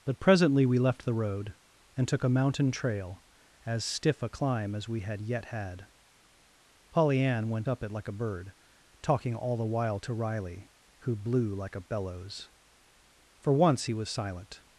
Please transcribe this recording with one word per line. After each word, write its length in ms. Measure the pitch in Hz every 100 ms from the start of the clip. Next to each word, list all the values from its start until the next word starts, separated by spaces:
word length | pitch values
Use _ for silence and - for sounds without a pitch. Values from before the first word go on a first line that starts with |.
But 140 | - 123
presently 460 | - 190 170 139
we 140 | 131 123
left 260 | 127 123
the 80 | -
road 400 | 113 107 98 101 - _ _ _
and 120 | - 127
took 160 | 147
a 60 | 131
mountain 420 | 127 135 135 139
trail, 500 | - 127 104 92 95 _ - - _
as 200 | - 113
stiff 380 | - - 156 139
a 60 | 117
climb 440 | - 139 120 101
as 160 | 104 113
we 120 | 113
had 200 | 101 104
yet 240 | 107 120
had. 400 | - 113 95 90 98 _ _ _ _ _ _ _ _ _ _
Polly 280 | 170 156 131
Ann 300 | 135 117 110
went 200 | 113 110
up 160 | 123
it 80 | 110
like 180 | 107 107
a 100 | 101
bird, 340 | 117 92 95 - _ _ _ _
talking 320 | - 139 127
all 220 | 113 123 117
the 80 |
while 340 | 110 113 117 101
to 140 | -
Riley, 560 | 113 113 110 92 90 98 _ _ _
who 160 | - 110
blew 380 | 107 127 113
like 200 | 98 98
a 60 | 98
bellows. 720 | - 107 95 90 98 - - _ _ _ _ _ _ _ _ _
For 120 | 151
once 320 | 139 170 127
he 100 | -
was 160 | 110 110
silent. 520 | - 101 90 98 - _